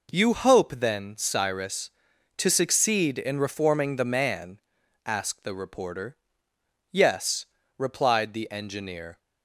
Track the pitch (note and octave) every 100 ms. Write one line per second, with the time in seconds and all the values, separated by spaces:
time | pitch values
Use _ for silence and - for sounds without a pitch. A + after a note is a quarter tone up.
0 | - E3+ A3+ A3 B3 B3 - B2+ A#2 G#2
1 | G2+ G#2+ - G#2+ G2 F#2+ F#2+ - - _
2 | _ _ _ - F#3+ - E3+ - - G#3+
3 | D#3+ B2 B2+ C#3 C#3 - D3+ D3+ C#3+ C3
4 | B2 B2 C3+ F2+ F2 G2 _ _ _ _
5 | - G#2 - - G#2+ F#2+ F#2 - F2+ F2+
6 | G#2+ - _ _ _ _ _ _ _ F#3
7 | D#3+ F#2 - - - _ _ - C3 -
8 | C3+ A2+ A2 A2 A2 G#2 G#2 G2+ F#2+ F2
9 | E2+ E2+ _ _